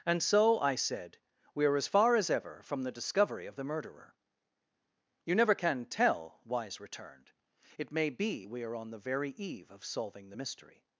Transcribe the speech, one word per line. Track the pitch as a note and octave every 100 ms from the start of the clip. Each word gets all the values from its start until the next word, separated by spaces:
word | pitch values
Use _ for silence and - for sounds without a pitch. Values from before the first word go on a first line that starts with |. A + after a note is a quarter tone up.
"And | - F3
so," | - G#3 A3 A3+
I | C#3
said, | B2+ - A2 F2 - _ _ _
"we | D3
are | D3
as | C#3+ C#3
far | G3 A#3
as | A#3+ E3+
ever | C3 F2 D#2
from | - C#3
the | B2+
discovery | A#2 - F#3+ F#3+ A2
of | F#2
the | A2+
murderer?" | C3+ D#3 G#2+ D2 - _ _ _ _ _ _ _ _ _ _ _
"You | -
never | F#3 A3
can | G3 E3+ C3
tell," | A#2+ - A#3 F#2+ D#2+ _
Wise | A2+ A#2+ G#2+ -
returned; | G2+ - F2+ C2+ C2 _ _ _ _ -
"it | C3+
may | D#3 D#3
be | B2 G#3+ C#3
we | F#2+ A#2+
are | A#2
on | A#2 A2+
the | A2
very | B2 C3+ C#3+
eve | C3+ G3 A2+ E2+
of | F#2+
solving | - C3+ G#2+ G2+ G2
the |
mystery. | G2+ C3+ - - _ _